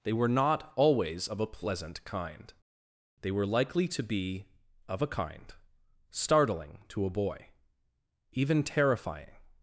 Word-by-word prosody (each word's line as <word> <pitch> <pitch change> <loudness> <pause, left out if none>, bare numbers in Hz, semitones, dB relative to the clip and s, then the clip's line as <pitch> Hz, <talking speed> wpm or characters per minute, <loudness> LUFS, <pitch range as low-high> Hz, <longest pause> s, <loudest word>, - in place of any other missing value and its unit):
They 105 - -1
were 120 +1 +3
not 150 +5 +2
always 120 - +4
of 105 0 -5
a 110 0 -2
pleasant 85 -5 -6
kind; - - -8 0.7
they 95 - -3
were 100 +5 +2
likely 175 +4 0
to 175 - -2
be 95 -3 -4 0.4
of - - -5
a - - 0
kind - - -6 0.6
startling 105 - +2
to 105 -2 -3
a 95 - -2
boy, 100 +1 -3 0.8
even 145 +3 +3
terrifying. 140 -5 +1
110 Hz, 135 wpm, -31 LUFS, 95-140 Hz, 0.8 s, always